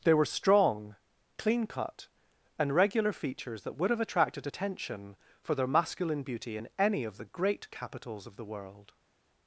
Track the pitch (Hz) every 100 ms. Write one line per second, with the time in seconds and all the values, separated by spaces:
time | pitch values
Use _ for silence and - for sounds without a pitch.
0 | 170 156 147 - - 202 165 107 104 104
1 | _ _ _ - 214 240 220 - - -
2 | - _ _ _ _ - 143 143 196 226
3 | 208 - 143 - - 113 - 127 190 226
4 | 220 180 143 143 143 - 202 185 - 104
5 | 101 101 _ _ - 131 131 151 165 -
6 | 170 147 131 117 120 107 113 - 208 190
7 | 113 101 117 - 190 208 - - 120 131
8 | 123 107 104 101 104 104 98 101 101 _
9 | _ _ _ _